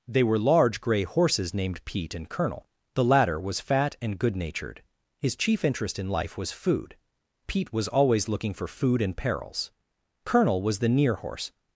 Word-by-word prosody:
They 125 +2 +3
were 110 -2 +3
large 115 -3 +4
gray 110 -4 +1
horses 110 - +2
named 95 -4 -4
Pete 85 -6 -6
and 80 -2 -9
Colonel. - - -4 0.3
The 130 - +3
latter 120 - +5
was 95 +2 -3
fat 140 +1 +1
and 105 -5 -4
good 120 -4 +1
natured. 85 -5 -7 0.4
His - - -1
chief 220 -2 +1
interest 115 - -1
in 95 -1 -5
life 95 - -3
was - - -4
food. - - -2 0.5
Pete 190 -1 -3
was 110 -3 -1
always 120 -2 +3
looking 105 -1 -3
for 90 - -7
food 125 - 0
and 95 -4 -1
perils. - - -4 0.5
Colonel 225 - +4
was 105 0 -1
the 115 - +2
near 130 -2 +4
horse. 85 - -7
110 Hz, 185 wpm, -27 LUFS, 95-130 Hz, 0.5 s, latter